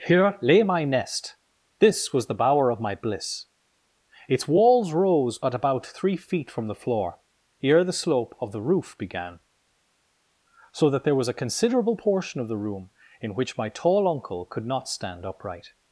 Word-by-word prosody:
Here 195 +3 +5
lay - - +7
my 180 -6 +1
nest; 130 -4 -2 0.4
this - - +4
was - - 0
the - - -4
bower 140 -3 +3
of 115 -1 -3
my 105 -3 -3
bliss. 105 -2 -6 0.8
Its 130 +1 0
walls 215 +2 +5
rose 160 - +2
at 130 -1 0
about 130 0 -1
three 190 0 -2
feet 175 -4 -5
from 115 -2 -7
the 105 - -6
floor - - -3 0.4
ere 155 +6 +6
the 185 - -2
slope 155 -9 -1
of 115 -5 -6
the 110 - -7
roof 180 - -1
began, 90 -4 -9 1.3
so 155 - +3
that 135 -2 -1
there 150 -2 +2
was 130 -2 +1
a 125 - -1
considerable 230 - 0
portion 190 -8 -1
of 120 -3 -6
the 110 - -4
room 100 -2 -8 0.3
in 110 -3 -8
which 130 +3 -4
my 110 - -3
tall 185 - +2
uncle 130 - -4
could 115 +3 -9
not 130 0 -4
stand 90 0 -7
upright. 95 0 -11
135 Hz, 175 wpm, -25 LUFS, 110-180 Hz, 1.3 s, lay